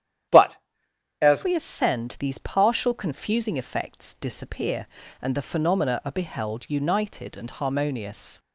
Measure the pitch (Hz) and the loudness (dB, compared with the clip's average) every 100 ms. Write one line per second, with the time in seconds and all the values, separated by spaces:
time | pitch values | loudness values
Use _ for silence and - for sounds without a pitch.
0 | _ _ _ 156 - - _ _ _ _ | _ _ _ 8 8 -2 _ _ _ _
1 | _ _ 147 143 370 349 - - 220 123 | _ _ 4 4 0 -2 -2 0 0 0
2 | 120 - 139 131 - - 208 233 240 240 | -4 -4 -4 -6 -4 2 2 2 -2 -2
3 | 185 - - 226 220 147 - - - - | -4 -6 -2 -2 0 -4 -4 -8 -8 -4
4 | - - 131 - - - 240 117 107 - | -4 -2 -2 -2 -4 -6 -4 -4 -8 -18
5 | - - 131 135 - 160 156 196 139 123 | -20 -8 -4 -4 -2 0 2 2 0 -2
6 | 139 185 175 - 110 113 - 147 147 202 | -4 -6 -6 -6 -6 -6 -4 -2 0 0
7 | 214 - 110 - 120 - 139 143 147 127 | -2 -6 -8 -10 -10 -4 -2 0 -2 -4
8 | 101 - - - _ | -4 -2 -2 -6 _